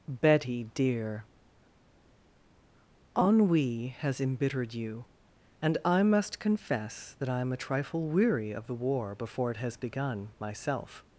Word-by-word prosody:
"Betty 135 -3 +3
dear, 110 -5 -1 1.9
ennui 165 - +5
has 135 +1 -3
embittered 130 -2 -1
you, 115 +1 -7 0.6
and 160 0 +3
I 180 +3 +5
must 210 -1 +3
confess 140 - -2
that 135 -2 -3
I 125 0 -1
am 130 0 -2
a - - -3
trifle 145 +5 -3
weary 155 - +3
of 110 +2 -8
the 125 - -5
war 120 -4 -2
before 120 +3 -3
it 115 - -7
has 120 0 -5
begun, 125 -4 -5
myself. 105 -1 -5
130 Hz, 130 wpm, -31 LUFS, 115-150 Hz, 1.9 s, ennui